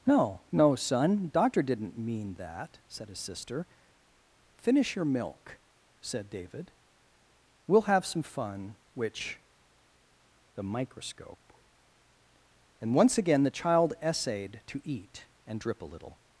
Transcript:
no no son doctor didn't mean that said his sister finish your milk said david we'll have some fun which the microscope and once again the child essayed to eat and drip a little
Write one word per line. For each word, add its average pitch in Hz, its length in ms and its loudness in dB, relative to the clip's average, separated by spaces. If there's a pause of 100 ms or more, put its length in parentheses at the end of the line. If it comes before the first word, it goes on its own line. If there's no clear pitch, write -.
no 151 360 4 (100)
no 151 240 6
son 165 540 2
doctor 185 320 2
didn't 123 360 -2
mean 110 380 -6
that 87 520 -12
said 107 220 -14
his 92 100 -12
sister 123 480 -8 (920)
finish 262 380 4
your 180 100 0
milk 123 540 -2 (420)
said 104 280 -6
david 107 420 -12 (960)
we'll 208 140 6
have 196 240 2
some 165 180 -4
fun 101 540 -8 (160)
which - 460 -6 (1160)
the 104 80 -10
microscope - 880 -8 (1300)
and 113 160 0
once 208 220 6
again 160 260 4
the 135 80 2
child 170 500 2
essayed 110 680 -4
to - 160 -10
eat 120 440 -10 (180)
and 110 140 -8
drip 113 220 -6
a 90 40 -10
little 78 320 -16 (220)